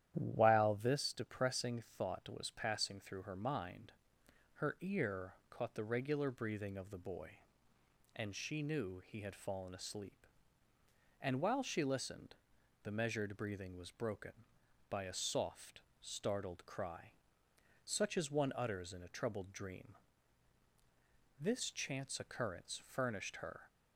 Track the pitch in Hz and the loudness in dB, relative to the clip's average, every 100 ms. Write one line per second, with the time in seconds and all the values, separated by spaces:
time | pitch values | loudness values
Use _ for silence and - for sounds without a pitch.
0 | _ 156 117 113 110 110 107 104 117 143 | _ -2 0 8 10 10 8 6 4 2
1 | - - 110 - 127 - 123 120 - - | 0 -4 -8 0 2 2 -2 -4 -8 -2
2 | 98 90 - - - - 113 107 - 98 | -2 -2 -6 -8 -8 -4 -2 0 -2 -4
3 | - 95 98 92 117 139 90 98 110 - | -8 -8 -6 -2 0 0 -4 -8 -16 -20
4 | _ _ - - _ - 151 - 180 202 | _ _ -20 -20 _ -2 -2 -2 -2 2
5 | 117 95 92 - _ - 117 - 107 120 | 2 2 -6 -12 _ -4 -4 -2 0 0
6 | 139 147 143 120 113 107 101 98 95 95 | 2 2 0 0 -2 0 -2 -4 -6 -8
7 | 95 87 85 - - _ _ _ _ _ | -6 -6 -8 -14 -20 _ _ _ _ _
8 | _ - 107 101 - 151 147 156 95 92 | _ -4 -4 -4 -4 -2 0 0 -2 -4
9 | - 110 101 - - 95 92 90 - 107 | -10 -6 -6 -6 -4 -4 -4 -8 -8 -6
10 | 98 - - _ _ _ _ _ _ _ | -8 -12 -20 _ _ _ _ _ _ _
11 | _ _ 139 127 180 277 247 - 139 131 | _ _ 0 2 4 2 2 2 4 2
12 | - - - - _ - _ _ 110 104 | 0 -8 -14 -18 _ -20 _ _ -2 2
13 | 113 110 104 107 107 98 95 90 87 - | 2 2 -2 -2 -2 -2 -6 -8 -12 -2
14 | 113 104 - - - - _ _ - 101 | -2 -2 -8 -14 -20 -20 _ _ -4 -2
15 | 95 92 - 135 87 - - - _ _ | -2 -2 0 2 0 -4 -16 -18 _ _
16 | - - 113 101 95 87 - - 92 85 | -10 -2 2 2 0 -8 -8 -4 -4 -6
17 | 110 - _ _ _ _ _ - - - | -12 -20 _ _ _ _ _ -18 -4 2
18 | 208 - 143 147 135 120 120 95 90 92 | 4 4 2 4 4 2 2 0 -4 -8
19 | 87 - 123 101 95 98 98 90 - - | -8 -2 0 0 -6 -6 -8 -8 -12 -20
20 | _ _ _ _ _ _ _ _ _ _ | _ _ _ _ _ _ _ _ _ _
21 | _ _ _ - 156 247 - - - 135 | _ _ _ -2 0 0 -2 -4 -2 -4
22 | 135 - - - 117 87 - - - - | -4 -6 -8 -2 -2 -2 -8 -10 -4 0
23 | 123 101 - - 82 - - _ _ | 2 0 -4 -6 -8 -8 -16 _ _